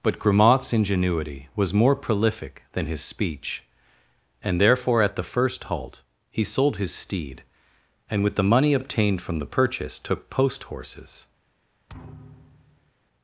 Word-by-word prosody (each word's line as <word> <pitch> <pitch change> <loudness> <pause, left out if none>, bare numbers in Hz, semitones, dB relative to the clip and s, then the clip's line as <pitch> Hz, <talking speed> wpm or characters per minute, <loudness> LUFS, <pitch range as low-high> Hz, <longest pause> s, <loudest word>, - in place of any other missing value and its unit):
But - - 0
Grimaud's 110 +6 +5
ingenuity 90 - -1
was 100 -2 0
more 125 +7 +5
prolific 110 -5 -2
than - - -3
his 80 -2 -3
speech, 80 -4 -4 0.8
and 90 -1 -1
therefore 125 +1 +4
at 100 -1 0
the - - -3
first 125 0 -1
halt - - -7 0.3
he 110 - -1
sold 135 +1 +1
his 100 -3 -1
steed 75 -9 -4 0.7
and 100 -2 0
with 105 - 0
the 105 - +2
money 125 +9 +5
obtained 110 -8 0
from 85 -2 -5
the 75 - -5
purchase - - -1
took - - -5
post 135 0 0
horses. - - -11
105 Hz, 135 wpm, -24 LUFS, 90-125 Hz, 0.8 s, Grimaud's